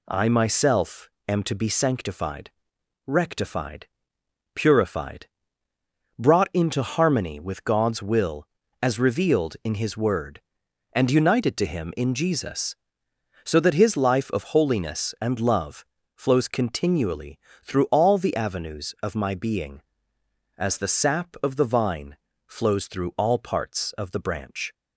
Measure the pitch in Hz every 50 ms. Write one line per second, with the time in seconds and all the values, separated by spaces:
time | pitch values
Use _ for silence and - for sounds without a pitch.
0 | _ - - 95 104 113 117 117 113 110 - - - 143 123 101 82 - - -
1 | - _ _ _ _ - 104 104 101 - 101 95 113 110 - - - 131 127 123
2 | - 104 92 - 92 78 71 - - - _ _ _ _ _ _ _ _ _ _
3 | _ - 135 170 170 170 - - 101 - - 87 76 71 76 78 - _ _ _
4 | _ _ _ _ _ _ _ _ _ _ _ - - 156 147 120 98 - - 82
5 | 71 67 - - - _ _ _ _ _ _ _ _ _ _ _ _ _ _ _
6 | _ _ _ - 110 135 160 180 196 - - 180 170 160 - 143 120 - - -
7 | 165 160 143 117 92 80 73 73 78 95 95 - _ - 110 107 110 117 113 -
8 | 107 98 113 113 98 82 76 73 - _ _ _ _ _ _ _ - 131 110 110
9 | 127 131 113 147 190 180 135 98 82 80 - - _ 113 110 101 113 104 - 110
10 | 110 107 98 85 71 71 71 - _ _ _ _ _ _ _ _ _ _ _ 120
11 | 131 123 135 156 156 165 214 254 - 139 - - 104 76 82 85 80 85 - -
12 | 123 127 127 120 160 185 175 - - 80 80 - - - - _ _ _ _ _
13 | _ _ _ _ _ _ _ _ _ - - 165 151 185 143 156 214 233 - 147
14 | 131 123 127 135 135 - - 101 - - - 156 156 139 123 104 85 76 78 -
15 | - - - _ 113 120 127 110 117 120 113 92 78 73 71 - - _ _ _
16 | _ _ _ _ - - 127 127 120 - - - 123 113 - - - 175 180 160
17 | 120 92 80 73 71 73 73 _ _ _ - _ _ - - 135 135 - - 147
18 | 165 190 202 190 170 190 - 110 113 104 90 90 82 80 78 73 73 - - _
19 | - 107 - 110 101 98 98 87 113 113 110 95 76 71 71 71 _ _ _ _
20 | _ _ _ _ _ _ _ _ _ _ _ - 95 98 - - 98 98 - -
21 | - 143 147 170 175 _ - - - 143 131 135 143 113 123 120 110 98 85 76
22 | 71 71 73 _ _ _ _ _ _ _ - - 117 107 101 101 - - - 95
23 | 90 85 _ - 101 113 120 117 - - - 82 - _ - - - - - -
24 | 104 90 - 98 - 95 85 73 67 - _ - - - _ _ _ _ _